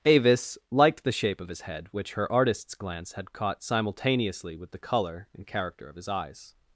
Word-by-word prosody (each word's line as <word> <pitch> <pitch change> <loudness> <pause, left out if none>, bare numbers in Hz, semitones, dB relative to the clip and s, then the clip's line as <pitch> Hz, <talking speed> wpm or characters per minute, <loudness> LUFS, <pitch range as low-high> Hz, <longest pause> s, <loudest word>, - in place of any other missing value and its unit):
Avis 125 -5 +6
liked 145 +5 +6
the 130 - +1
shape 100 -4 0
of 90 0 -11
his 85 - -9
head, 80 +2 -10
which 100 -1 -6
her 105 0 -2
artist's 120 -3 +2
glance 90 -3 -9
had - - -11
caught - - -3
simultaneously 110 -5 -1
with 90 0 -15
the - - -13
color 85 +5 -2
and 95 - -16
character 90 -5 -6
of - - -18
his 90 0 -14
eyes. - - -7
100 Hz, 195 wpm, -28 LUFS, 90-120 Hz, -, Avis